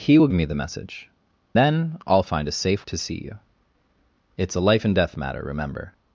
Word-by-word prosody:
He 145 +1 +7
will 155 -2 +8
me 85 -3 +1
the 75 - -6
message, 70 -2 -9 0.5
then 160 +5 +3
I'll 95 0 +3
find 75 -4 -2
a - - -4
safe 95 +5 -1
to - - -7
see - - -5
you. - - -14 1.0
It's 95 -1 -3
a 90 - -1
life 105 +3 +4
and 105 -3 +1
death 90 -3 +1
matter, 65 -4 -7
remember." 70 -1 -8
95 Hz, 195 wpm, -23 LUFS, 75-110 Hz, 1.0 s, will